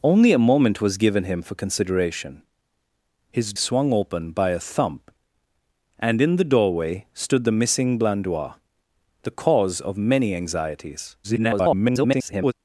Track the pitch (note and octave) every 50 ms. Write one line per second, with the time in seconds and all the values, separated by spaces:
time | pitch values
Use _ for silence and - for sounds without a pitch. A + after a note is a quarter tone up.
0 | - D3 F3+ G#3+ A#3 A#3+ F3+ B2 A#2 A#2+ C3 D3 C3+ A2 G2+ - G#2+ G2+ F#2+ F#2+
1 | A2 A2 G2+ G#2 F2+ F2+ F#2 E2+ D#2+ - G2 - G2+ G2 - - G2+ F2+ F#2 F#2
2 | F2+ E2+ D#2+ - - C#2 C2+ - _ _ _ _ _ _ _ _ _ _ _ _
3 | _ _ _ _ _ _ - B2 A2+ G#2 G2+ - - - B2 B2+ C#3+ C#3+ A#2+ G#2
4 | F#2+ _ - E2+ E2 E2 E2 G2 F#2+ F#2 F2+ F2 - - - - C3+ F#2 C#2+ -
5 | _ - _ _ _ _ _ _ _ _ _ _ _ _ _ _ _ _ _ -
6 | A2 A#2 A#2 A2+ C#3 D#3+ F3 F3+ F#3+ D3 C3+ A#2+ G#2 F#2+ F2 E2+ D#2+ D#2+ F2 G2+
7 | - _ _ - - - C#3 C3 A#2+ A#2 A2 A2 A#2+ A#2 - - C3 B2 B2 A2+
8 | A2+ G#2+ G2+ G2+ F#2+ F#2 E2+ D#2 D2 C2+ - _ _ _ _ _ _ _ _ _
9 | _ _ _ _ _ A2+ _ - - E3 D#3+ A#2 G2 F#2 F2 E2 - F2 F#2+ G#2
10 | G#2 A2+ C3 C3+ B2+ G#2 F#2 F2 F2 E2 E2+ E2+ D#2 D#2 D2+ - - D#2 C#2+ -
11 | - - - _ _ G#2 A2+ A2 A2 A2+ A2+ G2 F2+ E3+ C#3+ F#2+ G#2+ B2 B2 B2
12 | C#3+ A#2+ - C3+ - - - G2 F#2 B2+ B2 _